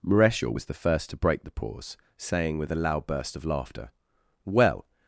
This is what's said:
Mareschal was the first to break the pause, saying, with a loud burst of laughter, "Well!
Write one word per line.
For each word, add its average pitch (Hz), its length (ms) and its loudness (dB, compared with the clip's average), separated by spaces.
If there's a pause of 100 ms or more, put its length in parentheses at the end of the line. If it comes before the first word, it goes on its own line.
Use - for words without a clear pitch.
Mareschal 104 500 4
was - 160 -6
the - 80 -8
first 80 360 0
to - 60 -8
break 82 260 2
the - 80 -14
pause, - 460 -10 (200)
saying, 80 420 -2
with 76 120 -4
a 80 60 0
loud 78 300 0
burst 71 280 -4
of 73 100 -10
laughter, 67 460 -4 (540)
"Well! 98 420 2 (200)